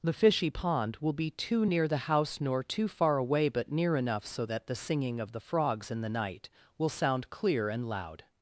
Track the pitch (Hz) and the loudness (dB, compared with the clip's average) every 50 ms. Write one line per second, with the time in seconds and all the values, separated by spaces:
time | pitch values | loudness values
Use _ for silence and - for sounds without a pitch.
0 | - 165 156 - 220 220 - - 185 156 - - - 175 165 131 110 110 113 - | 0 -2 2 6 6 6 6 6 0 -2 -2 -2 0 0 2 2 0 -2 -4 -2
1 | 151 156 151 147 160 156 - - - - 233 226 220 202 175 170 160 151 151 135 | -2 -2 0 0 -4 -4 -4 -8 -4 0 0 2 2 2 4 2 2 2 0 -2
2 | - 160 156 151 156 147 - - 143 135 131 131 131 - - - 220 202 - - | 0 2 2 2 2 0 -2 -2 -2 0 0 0 -2 -4 -2 -2 -2 -2 0 2
3 | 170 156 147 139 127 123 143 151 156 143 - 123 - - 143 160 170 175 160 135 | 2 2 4 2 2 2 2 2 2 2 2 0 -2 -2 -2 0 2 2 2 2
4 | 123 123 110 104 - - - - 120 107 113 113 _ - 127 - - - 160 147 | 2 0 -2 -2 -4 -6 -6 -6 -4 -2 -4 -6 _ -6 -6 -6 -2 -2 -2 0
5 | 135 123 120 117 110 98 113 113 - - - 165 151 139 113 110 104 - 113 113 | 0 -2 -2 -4 -6 -6 -8 -12 -8 -2 0 0 2 2 0 -2 -4 -6 -4 -4
6 | 113 110 110 117 107 98 90 - - - _ - - _ _ - 160 156 - - | -2 -2 -2 -2 -2 -4 -6 -10 -16 -20 _ -20 -20 _ _ -2 -2 -2 0 0
7 | 160 139 131 127 123 _ - - - 196 156 120 107 104 107 120 123 113 107 98 | 0 0 0 -2 -4 _ -10 -2 0 2 2 2 2 0 -2 -2 -4 -4 -4 -6
8 | 90 80 80 78 - _ _ _ | -6 -8 -12 -16 -18 _ _ _